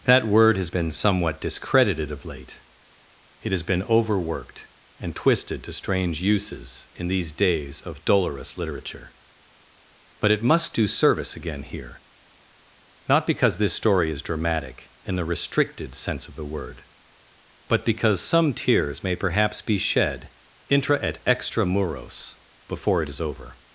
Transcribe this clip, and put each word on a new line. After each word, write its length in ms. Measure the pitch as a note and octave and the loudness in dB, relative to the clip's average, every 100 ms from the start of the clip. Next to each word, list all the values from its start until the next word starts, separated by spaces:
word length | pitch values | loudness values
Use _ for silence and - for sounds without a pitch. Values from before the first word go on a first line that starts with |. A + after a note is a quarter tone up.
That 220 | - B2+ A2+ | 4 4 6
word 300 | G#2+ A2 G2 | 6 6 4
has 140 | F2 | 0
been 240 | F2+ E2 | 0 -2
somewhat 480 | - G#2 F#2 E2 D#2 | 0 2 2 0 0
discredited 680 | E2 - - C3 A2+ D#2 D2 | -4 -4 0 2 2 0 -4
of 160 | C#2+ | -6
late; 360 | E2 C#2 B1+ - - _ _ _ _ _ _ _ | -8 -12 -14 -20 -20 _ _ _ _ _ _ _
it 80 | A2 | -2
has 120 | F#2 | -2
been 200 | D#2+ F#2 | 0 -2
overworked 840 | G2+ A2+ A2 G2 E2 D2+ B1+ - - _ _ _ | 4 2 4 0 0 -4 -8 -18 -20 _ _ _
and 160 | F2+ | -8
twisted 480 | - C#3 A#2 - D#2 | 0 2 2 0 -8
to 80 | - | -6
strange 480 | E2 - F#2 F2+ D#2 | -6 -2 0 0 0
uses 680 | F#2+ G#2 - D2+ C2+ - - | 2 2 0 -8 -10 -12 -14
in 140 | - F2+ | -6 -2
these 240 | F#2+ E2 | -2 -2
days 480 | D2 G2 E2 C#2+ D2+ | 0 2 2 -4 -10
of 260 | F2+ D#2+ | -10 -6
dolorous 540 | - G2+ F2 C#2 C2+ - | 2 2 2 -4 -10 -6
literature; 560 | D#2+ C#2 - C2+ - _ _ _ _ _ _ _ _ _ _ _ | -6 -6 -10 -14 -18 _ _ _ _ _ _ _ _ _ _ _
but 100 | G2+ | 0
it 120 | G#2+ | 2
must 320 | A#2 E3 - | 4 2 2
do 120 | - G#2+ | 0 0
service 480 | - D3+ F#2 C#2+ | 2 2 2 -4
again 280 | - D#2 C#2+ | -6 -6 -8
here, 400 | C#2+ D#2+ B1 - _ _ _ _ _ _ _ _ _ _ - | -8 -10 -10 -16 _ _ _ _ _ _ _ _ _ _ 0
not 180 | C#3+ D#3 | 2 2
because 300 | C#3 A#2+ F2 | 2 2 2
this 160 | G2+ | 0
story 380 | - A2 F#2+ D#2+ | 2 2 4 2
is 100 | D2 | -2
dramatic 720 | - D#2+ E2 D#2+ C2+ C2 - _ - | -4 -2 0 -2 -4 -14 -20 _ -4
in 100 | F#2 | -2
the 80 | |
restricted 680 | E2 E2+ - - C#3+ - D2+ | -2 -2 0 0 0 -4 -10
sense 340 | C2+ - D2+ - | -6 -4 -4 -8
of 80 | D2 | -8
the 80 | |
word, 380 | D2+ D2+ B1 C#2 - _ _ _ _ _ _ _ _ | -6 -6 -8 -14 -20 _ _ _ _ _ _ _ _
but 160 | A#2 - | 2 2
because 340 | G2+ A2+ G2 | 2 2 2
some 320 | - E3 D#3+ | 2 2 2
tears 500 | A#2 - G#2+ D2 C#2+ | 0 2 2 2 -4
may 140 | F#2+ F2+ | -4 -2
perhaps 460 | F#2+ F2 G#2+ - | 0 2 0 0
be 160 | - G2+ | -2 0
shed 500 | - C3 E2+ C2 - _ _ _ - | 2 2 0 -2 -12 _ _ _ 0
intra 320 | C#3 C3 C#3+ | 0 2 0
et 180 | F#2 F2 - | 0 -2 0
extra 380 | A#2+ - - | 0 0 0
muros 720 | F#2 G2 F#2 C2+ A1+ - - - _ _ - | 0 2 0 -4 -10 -14 -16 -18 _ _ -10
before 340 | F2 - F2+ | -4 0 0
it 60 | D2 | 0
is 140 | D2 | -4
over. 340 | D#2 C2+ B1 - _ | -6 -6 -14 -18 _